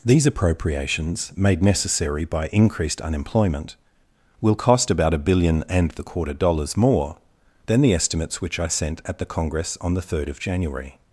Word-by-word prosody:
These 130 +6 +6
appropriations, 80 - -1
made 95 -2 +2
necessary 85 -5 +2
by 80 -1 -4
increased 85 -6 +2
unemployment, 80 +1 -2 0.7
will 110 -1 +4
cost 125 +2 +4
about 80 0 +2
a 80 - +1
billion 80 0 +2
and 90 -4 +1
the 80 - -11
quarter 80 -4 -6
dollars 80 -1 0
more 105 - +2 0.5
than 110 +4 +4
the 140 -3 +6
estimates 80 -2 0
which - - -4
I - - -2
sent 75 +1 -2
at - - -7
the - - -5
Congress 80 +1 -4
on 85 0 -2
the 95 - -2
third 80 -5 -5
of 70 - -9
January 85 -9 -5
85 Hz, 165 wpm, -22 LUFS, 80-100 Hz, 0.7 s, These